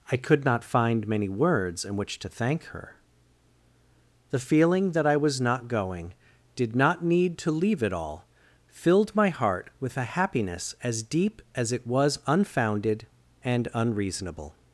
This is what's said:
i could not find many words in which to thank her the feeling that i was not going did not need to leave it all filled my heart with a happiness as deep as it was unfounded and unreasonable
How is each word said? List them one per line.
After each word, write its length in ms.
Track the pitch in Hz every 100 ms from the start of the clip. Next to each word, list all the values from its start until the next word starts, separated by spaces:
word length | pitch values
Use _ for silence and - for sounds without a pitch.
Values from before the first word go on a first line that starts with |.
| -
i 80 | 143
could 280 | - 151
not 180 | 135 120
find 440 | - 127 117 117 104
many 200 | 107 101
words 560 | 98 165 135 92 85
in 140 | - 101
which 220 | 98 -
to 100 | 98
thank 360 | - 117 160
her 300 | - - - - _ _ _ _ _ _ _ _ _ _ _ _ _
the 80 | 131
feeling 540 | - 156 165 185 196
that 120 | 165
i 120 | 147 147
was 240 | 151 131
not 260 | 123 127 120
going 460 | 117 95 90 85 - _ _ _
did 200 | - 120
not 280 | 123 139 170
need 360 | 170 170 180 165
to 140 | -
leave 300 | 156 202 185
it 120 | 107
all 340 | 90 78 78 _ _ _ _ _
filled 480 | - 165 190 208 214
my 140 | 202
heart 420 | 147 113 92 - _
with 180 | 127 131
a 60 |
happiness 720 | 117 175 190 123 95 87 - -
as 200 | 123 113
deep 380 | 110 151 202 - - -
as 160 | 113
it 140 | 123 117
was 340 | 127 143 143 -
unfounded 800 | 165 202 - 113 104 110 107 - _ _ _
and 240 | 127 123 113
unreasonable 840 | 117 117 104 98 87 92 78 73 - _